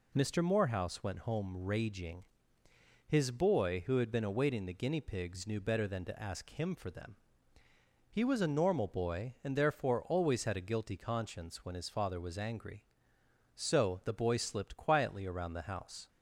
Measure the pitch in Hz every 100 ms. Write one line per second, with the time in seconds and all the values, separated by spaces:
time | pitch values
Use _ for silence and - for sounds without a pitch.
0 | _ 135 135 - 175 202 165 107 90 -
1 | 101 92 120 110 95 92 92 107 113 98
2 | 85 87 - _ _ _ _ _ - _
3 | - 156 127 123 185 180 92 90 87 131
4 | 117 117 107 104 143 113 92 90 123 160
5 | - 95 87 92 107 107 101 113 104 95
6 | 87 - 104 90 - - 170 175 92 -
7 | - 101 _ _ _ - _ _ _ _
8 | _ 202 247 254 170 147 180 165 98 95
9 | 87 85 123 - 143 135 147 - 135 120
10 | - 175 165 123 120 95 90 113 - 95
11 | - 117 110 - 82 - - 90 - -
12 | 98 90 87 90 107 113 - 104 _ _
13 | _ _ _ _ _ - - 156 101 90
14 | - 104 117 120 - 107 95 - - 156
15 | 120 101 95 87 87 82 82 95 - -
16 | - _